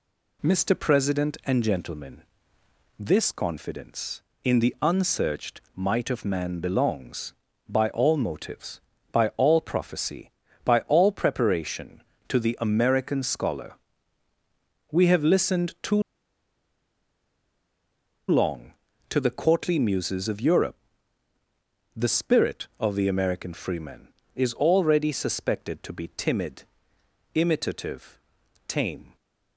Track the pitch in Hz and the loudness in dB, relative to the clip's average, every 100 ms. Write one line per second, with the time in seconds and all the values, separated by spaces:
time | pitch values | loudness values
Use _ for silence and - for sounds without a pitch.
0 | _ _ _ _ 151 185 - - - 143 | _ _ _ _ 0 0 2 0 4 4
1 | 135 143 147 - - 127 110 92 87 76 | 4 0 -2 -4 -2 0 2 0 -2 -8
2 | 69 62 _ _ _ _ _ _ _ - | -10 -14 _ _ _ _ _ _ _ -12
3 | 104 202 - - 90 78 - 73 - - | 0 2 2 -4 -4 -4 -8 -10 -12 -12
4 | - - _ _ 131 123 117 - 151 185 | -12 -12 _ _ 0 2 2 0 0 2
5 | 185 - 82 76 - - _ - 95 117 | 0 0 -2 -2 -10 -16 _ -4 -2 -2
6 | 117 123 98 92 90 87 90 101 139 73 | -2 -6 -4 -4 -4 -4 -2 0 0 -4
7 | 62 - - _ _ _ - 110 110 - | -12 -14 -14 _ _ _ -4 0 0 2
8 | 139 156 101 78 - - - - _ _ | 2 2 -2 -4 -10 -12 -14 -18 _ _
9 | _ 120 110 - 135 165 - 90 - - | _ 0 0 2 2 2 0 -6 -6 -10
10 | - 67 - _ _ _ - 117 - 156 | -10 -10 -16 _ _ _ 2 2 4 4
11 | 196 - 156 - 113 87 78 - 64 - | 4 2 -2 2 0 0 -2 -10 -14 -18
12 | _ _ _ 123 113 120 110 107 123 135 | _ _ _ 0 0 -2 0 2 2 0
13 | 131 139 131 - 87 71 - - _ _ | -2 -4 -4 -4 -4 -4 -10 -18 _ _
14 | _ _ _ _ _ _ _ _ _ 160 | _ _ _ _ _ _ _ _ _ 2
15 | 180 175 151 185 - 180 175 - - 208 | 4 6 4 2 2 0 -2 -6 -2 0
16 | - _ _ _ _ _ _ _ _ _ | 0 _ _ _ _ _ _ _ _ _
17 | _ _ _ _ _ _ _ _ _ _ | _ _ _ _ _ _ _ _ _ _
18 | _ _ - 143 85 64 60 _ _ _ | _ _ 2 2 2 -2 -16 _ _ _
19 | _ 151 127 - - 165 - 170 113 95 | _ 0 0 2 2 2 2 0 2 0
20 | - 92 101 104 131 175 71 - _ _ | -2 -4 -4 -2 2 2 0 -4 _ _
21 | _ _ _ _ _ _ _ _ _ 113 | _ _ _ _ _ _ _ _ _ -4
22 | 117 - - 240 98 - - _ 107 101 | -2 -2 2 4 4 -2 -16 _ -2 2
23 | 98 95 95 90 90 - - 85 76 62 | 0 2 0 -2 -6 -8 -6 -6 -6 -14
24 | - _ _ - 127 - 156 190 160 151 | -20 _ _ -2 -2 0 2 2 4 2
25 | 151 139 123 - - 107 - 80 - 87 | 0 -4 -6 -4 -4 -4 -6 -10 -10 -10
26 | 82 - - 113 82 - - _ _ _ | -10 -4 -2 -2 -4 -8 -20 _ _ _
27 | _ _ _ 156 170 156 - 85 82 69 | _ _ _ -2 0 0 -2 -6 -8 -10
28 | - _ _ _ _ _ - 151 107 73 | -14 _ _ _ _ _ -6 -4 -4 -6
29 | - _ _ _ _ | -16 _ _ _ _